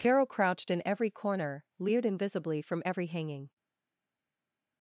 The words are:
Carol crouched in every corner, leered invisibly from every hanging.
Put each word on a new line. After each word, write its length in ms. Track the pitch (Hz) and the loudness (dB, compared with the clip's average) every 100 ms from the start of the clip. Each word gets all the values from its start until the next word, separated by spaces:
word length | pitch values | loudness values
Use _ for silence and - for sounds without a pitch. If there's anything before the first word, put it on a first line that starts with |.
Carol 240 | 240 269 | 6 4
crouched 460 | 262 - 190 185 - | 4 2 2 2 0
in 120 | 180 | -2
every 260 | 180 202 220 | 0 0 -2
corner, 540 | - 208 190 147 139 _ _ | -2 -2 0 -2 -6 _ _
leered 280 | 185 233 | 0 2
invisibly 560 | 233 190 196 185 160 151 | 2 0 -2 -2 -2 -4
from 220 | - 170 | -2 -2
every 220 | 180 185 175 | -2 -2 -4
hanging. 440 | 170 156 143 139 _ _ _ _ _ _ _ _ _ _ _ _ _ _ | -4 -6 -8 -12 _ _ _ _ _ _ _ _ _ _ _ _ _ _